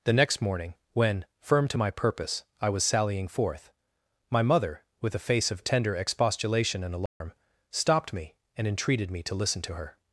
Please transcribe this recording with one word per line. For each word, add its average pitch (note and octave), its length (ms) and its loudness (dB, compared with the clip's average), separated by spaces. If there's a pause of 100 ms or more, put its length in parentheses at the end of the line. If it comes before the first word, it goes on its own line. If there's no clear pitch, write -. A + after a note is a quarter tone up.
The A#2 100 4
next C3+ 280 4
morning, F2 320 -2 (200)
when, G#2+ 320 2 (140)
firm C#3+ 280 4
to C3 100 -2
my G#2+ 160 2
purpose, - 540 -2 (160)
I G#2+ 80 0
was G2 160 0
sallying G2+ 420 0
forth, F2 420 -4 (640)
my A#2 100 4
mother, A#2 420 2 (180)
with A2 120 -2
a - 120 -6
face A#2+ 260 2
of G2 140 -8
tender A#2 280 0
expostulation G#2+ 920 -2
and F2 100 -6
alarm, F2 380 -8 (360)
stopped - 440 0
me, E2 220 -8 (200)
and A2+ 100 -2
entreated G#2 460 0
me E2+ 120 -6
to - 120 -6
listen G2 280 -2
to F#2 100 -10
her. E2 260 -10 (140)